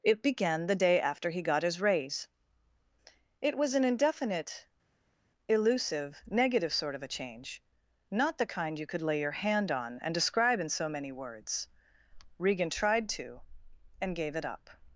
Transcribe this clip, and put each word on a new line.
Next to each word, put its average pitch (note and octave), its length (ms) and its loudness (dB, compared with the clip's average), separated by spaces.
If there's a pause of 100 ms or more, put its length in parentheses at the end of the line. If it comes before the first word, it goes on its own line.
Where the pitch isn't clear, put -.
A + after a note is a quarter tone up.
It G#3+ 200 4
began E3+ 420 2
the F#3+ 160 2
day F3+ 220 6
after D3 280 -2
he F3 120 -4
got D#3 200 2
his F3 200 0
raise. E3+ 440 0 (1160)
It C4+ 160 0
was C#4 160 2
an C4+ 100 4
indefinite, B3 800 0 (840)
elusive, G#3+ 800 2
negative A3+ 480 2
sort D3 200 -2
of C3+ 80 -8
a C3+ 60 -10
change, B2 540 -10 (480)
not C#4 260 2
the A3 160 -2
kind D#3 260 -2
you D3+ 80 -6
could E3+ 140 -4
lay D#3 180 0
your D3 200 -2
hand G#3 340 0
on B2 280 -4
and E3 140 -4
describe A3+ 460 2
in D#3+ 80 -2
so D#3 220 -2
many C#3+ 200 -6
words. B2+ 600 -8 (680)
Regan F3+ 300 2
tried G#3 480 0
to, B2 240 -12 (580)
and F#3+ 160 -4
gave D3+ 220 -4
it D#3+ 80 -2
up. B2 240 -10 (280)